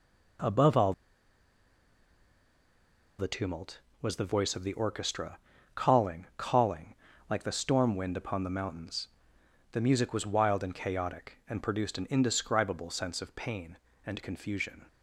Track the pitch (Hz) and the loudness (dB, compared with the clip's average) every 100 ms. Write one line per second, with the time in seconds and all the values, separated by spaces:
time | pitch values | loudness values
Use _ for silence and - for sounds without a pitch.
0 | _ _ _ - - 104 151 139 98 95 | _ _ _ -4 0 6 8 8 4 2
1 | _ _ _ _ _ _ _ _ _ _ | _ _ _ _ _ _ _ _ _ _
2 | _ _ _ _ _ _ _ _ _ _ | _ _ _ _ _ _ _ _ _ _
3 | _ - 95 - 95 82 - - _ _ | _ -6 -6 -2 -4 -4 -10 -16 _ _
4 | 113 - 98 107 98 - 95 95 110 - | -6 -4 0 2 2 -2 -4 -2 -2 -2
5 | - - 82 - _ _ _ - - 131 | -6 -6 -10 -10 _ _ _ 0 6 6
6 | 98 85 95 - - 127 113 80 82 - | 4 -4 -14 -12 2 4 4 0 -10 -20
7 | - - - 104 104 - - 135 123 95 | -20 -20 -6 -4 -4 -6 0 2 4 0
8 | 92 87 - 98 92 95 95 82 80 - | -2 -6 -4 -4 -2 -4 -4 -8 -10 -10
9 | - _ _ _ _ _ _ 117 120 131 | -10 _ _ _ _ _ _ 0 2 4
10 | 120 110 104 104 107 101 92 87 101 92 | 2 -2 0 2 4 2 -2 -6 -4 -2
11 | 90 76 - - - 110 - 107 104 - | -4 -6 -18 -20 -8 -4 -2 -2 -4 -4
12 | 92 135 123 - - 110 101 82 85 - | 0 2 2 0 0 0 0 -4 -8 -6
13 | 92 82 92 - - 107 82 85 _ _ | -6 -8 -10 -8 -8 -8 -10 -20 _ _
14 | - 98 - 95 - 101 - - - _ | -10 -8 -8 -8 -6 -6 -6 -10 -20 _